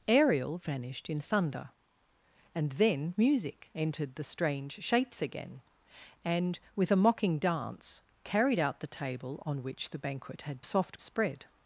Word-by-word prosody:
Ariel 220 - +6
vanished 135 -6 -6
in 150 -2 -2
thunder, 160 -5 0 0.9
and 150 -4 -1
then 170 -2 +3
music 255 +3 +2
entered 155 -4 -2
the 150 - -5
strange 145 +3 -2
shapes 240 0 +2
again, - - -6 0.6
and, 175 +1 0 0.2
with 190 -1 +2
a - - +8
mocking 205 -4 +5
dance, 165 -2 -2 0.2
carried 225 +1 +3
out 140 -3 +1
the 155 - -7
table 130 0 -6
on 140 -4 -3
which 130 0 -4
the 160 - -7
banquet 140 -1 -7
had 140 -3 -8
soft 190 +3 0
spread. - - -1
160 Hz, 145 wpm, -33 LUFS, 140-200 Hz, 0.9 s, a